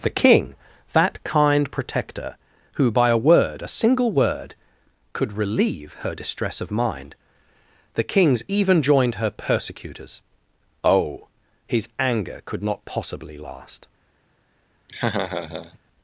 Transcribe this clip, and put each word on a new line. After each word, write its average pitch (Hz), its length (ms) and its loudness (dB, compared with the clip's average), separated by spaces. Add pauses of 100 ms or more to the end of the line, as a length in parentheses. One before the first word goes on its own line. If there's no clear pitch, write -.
The - 80 -2
king, 131 460 4 (380)
that 165 300 2
kind 147 460 2
protector, - 680 -6 (400)
who 127 140 2
by 120 180 4
a 120 80 4
word, 117 440 4
a 82 60 -8
single 240 440 2
word, 92 440 0 (580)
could 113 200 -4
relieve 104 680 -2
her 87 160 -6
distress - 440 -6
of 90 120 -6
mind, 98 440 -4 (800)
the 151 80 0
kings 151 440 2
even 190 340 2
joined 131 340 2
her 107 140 -2
persecutors. - 920 -6 (600)
Oh! 82 440 2 (400)
his 117 200 0 (120)
anger 107 460 -2
could 92 180 -6
not 104 200 -4
possibly 76 540 -8
last. 67 500 -16 (2250)